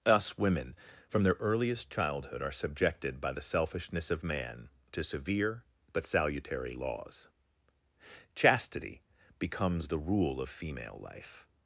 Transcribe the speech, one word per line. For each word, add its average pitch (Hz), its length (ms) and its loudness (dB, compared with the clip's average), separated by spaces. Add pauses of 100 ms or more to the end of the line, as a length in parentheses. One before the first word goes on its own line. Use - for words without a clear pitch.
Us 107 300 6
women 80 400 2 (320)
from 104 160 2
their 95 160 6
earliest 117 520 0
childhood 71 500 -2
are 69 100 -2
subjected 73 720 0
by 69 100 -2
the 71 100 -6
selfishness - 680 0
of 82 140 0
man 64 460 -4 (220)
to 82 120 -2
severe 101 600 0 (300)
but - 120 0
salutary 71 680 0
laws. 62 540 -6 (1040)
Chastity - 680 2 (360)
becomes 87 500 0
the 80 120 0
rule 76 420 2
of 67 80 -4
female 58 520 -8
life. - 460 -16 (180)